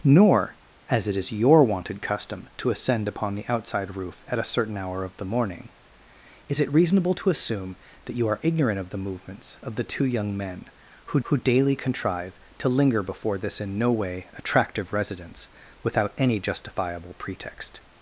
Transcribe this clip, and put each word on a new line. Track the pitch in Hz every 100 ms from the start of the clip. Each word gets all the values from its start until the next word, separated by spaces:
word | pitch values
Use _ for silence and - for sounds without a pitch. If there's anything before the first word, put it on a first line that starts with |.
Nor, | 143 151 208 113 92 - - - -
as | 120 104
it |
is | 98 92
your | 104 120 160
wonted | 120 95 - 101
custom | - 104 - 95 - -
to | 127
ascend | 107 - 117 104
upon | - 104
the | 101 -
outside | 120 - 104 95
roof | 98 90 - -
at | 113
a |
certain | 110 - 110
hour | 101 92 92
of | 92 -
the |
morning, | 95 117 107 85 - - - - - - - - -
is | 143
it | 139
reasonable | 147 170 196 180
to | 185 196
assume | 156 - 104 92 92 - -
that | -
you | 120 113
are | 107
ignorant | 160 160 127 98
of | 90
the | 98
movements | 98 92 - 98 - -
of | -
the | 107
two | 110 -
young | 135 120 104
men | 101 98 92 - - - - -
who | 143
who | - 139
daily | 127 123 139 135
contrive | 131 127 107 90 92 - - -
to | 139
linger | 127 139 113
before | 92 - 113 98
this | 101 -
in | 101 98
no | 120
way | 113 92 90 - -
attractive | - 135 113 - 92
residence | 104 104 90 82 - - - - -
without | 113 117 104 -
any | 131 107
justifiable | 98 90 - - 90 87 87 -
pretext." | - 92 - - - - - -